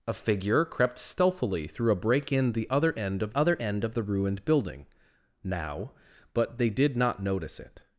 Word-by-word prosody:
A -, -, -1 dB
figure 105 Hz, -, +1 dB
crept 125 Hz, -5 st, 0 dB
stealthily 180 Hz, -, +1 dB
through 115 Hz, +9 st, 0 dB
a -, -, +4 dB
break 125 Hz, -, +1 dB
in 130 Hz, -3 st, +2 dB
the 115 Hz, 0 st, -3 dB
other 145 Hz, +3 st, +2 dB
end 95 Hz, -2 st, -3 dB
of 105 Hz, 0 st, -3 dB
other 155 Hz, +3 st, +3 dB
end 105 Hz, -2 st, -2 dB
of 115 Hz, 0 st, -3 dB
the 115 Hz, -, -1 dB
ruined 100 Hz, -1 st, -2 dB
building, 135 Hz, -, 0 dB, 0.6 s
now, 85 Hz, -6 st, -6 dB, 0.4 s
but 115 Hz, 0 st, 0 dB
they 120 Hz, -2 st, +2 dB
did 135 Hz, +3 st, +1 dB
not 120 Hz, -5 st, +1 dB
notice 95 Hz, -4 st, -3 dB
it. -, -, -18 dB
115 Hz, 190 wpm, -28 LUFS, 100-135 Hz, 0.6 s, a